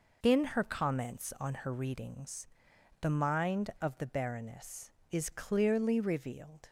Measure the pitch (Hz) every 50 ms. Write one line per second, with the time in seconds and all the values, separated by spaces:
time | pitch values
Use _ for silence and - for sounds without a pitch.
0 | _ _ _ _ - 240 254 277 302 - - 233 208 - - - 160 143 135 131
1 | 120 120 - - - - - - 143 139 135 - - 135 123 123 131 131 131 120
2 | 113 120 120 127 139 - - - - - - _ _ - - - - - - _
3 | - 160 151 147 147 147 151 160 170 180 190 196 208 - - - 160 151 131 -
4 | 156 131 - 139 127 123 120 117 113 110 - - - - - - - - _ _
5 | - _ - 165 156 - - - - - 208 202 208 214 220 226 226 220 226 233
6 | 208 202 170 143 - 131 123 139 139 147 156 156 - -